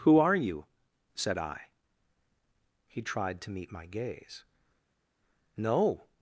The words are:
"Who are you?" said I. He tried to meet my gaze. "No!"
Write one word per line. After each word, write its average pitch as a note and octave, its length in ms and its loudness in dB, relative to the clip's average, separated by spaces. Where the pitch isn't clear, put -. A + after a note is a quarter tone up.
"Who D#3 140 10
are E3 180 6
you?" F2+ 300 -2
said F#2+ 240 -4
I. D2+ 300 -8
He - 160 -10
tried F#2 380 -4
to G#2+ 100 -12
meet F#2 200 -10
my E2+ 160 -14
gaze. G#2 600 -10
"No!" A2+ 460 0